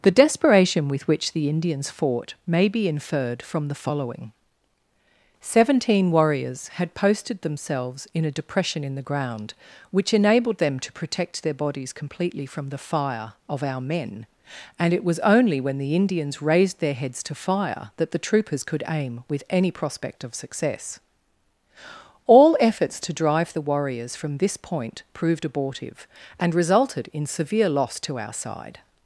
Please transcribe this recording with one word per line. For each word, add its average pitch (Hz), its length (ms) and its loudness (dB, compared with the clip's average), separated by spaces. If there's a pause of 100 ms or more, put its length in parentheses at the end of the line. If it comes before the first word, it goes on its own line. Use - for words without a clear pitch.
The 196 80 6
desperation 196 760 6
with 139 200 -2
which - 260 0
the 151 140 0
Indians 156 440 -2
fought - 420 -2 (140)
may 175 200 4
be 208 200 0
inferred 139 560 -4
from 151 240 -4
the 143 80 -6
following: 127 560 -6 (1080)
Seventeen 226 680 4
warriors 147 600 0
had - 260 -6
posted 202 480 -2
themselves 135 680 -6
in 160 140 -2
a 151 60 -2
depression 156 520 -4
in 135 120 -6
the 135 80 -8
ground, 120 500 -6 (380)
which 196 200 0
enabled 220 460 4
them 139 220 0
to - 120 -10
protect - 520 -6
their 156 100 -2
bodies 139 400 -4
completely 147 540 -6
from 139 220 -10
the 139 100 -10
fire 127 540 -4 (140)
of 139 140 -4
our 135 180 -4
men, 131 460 -6 (540)
and 151 120 4
it 175 120 0
was 170 160 0
only 202 420 4
when 135 160 -2
the 139 180 -2
Indians 175 460 0
raised 175 380 4
their 143 160 -2
heads 127 260 -8
to - 140 -10
fire - 600 -4
that 165 120 -2
the - 100 -4
troopers 214 440 0
could 147 260 -6
aim 127 400 -4
with 143 220 -4
any 185 180 2
prospect - 540 -8
of 123 100 -12
success. - 680 -6 (1300)
All 285 340 10
efforts 214 420 2
to - 120 -6
drive 160 400 0
the 160 80 -4
warriors 139 540 -4
from 147 220 -6
this 185 200 -2
point - 460 -8 (100)
proved 165 320 -2
abortive, 135 640 -6 (320)
and 170 160 0
resulted 175 580 2
in 147 140 -4
severe 202 420 0
loss 143 300 -2
to 139 180 -8
our 110 160 -8
side. - 460 -12 (260)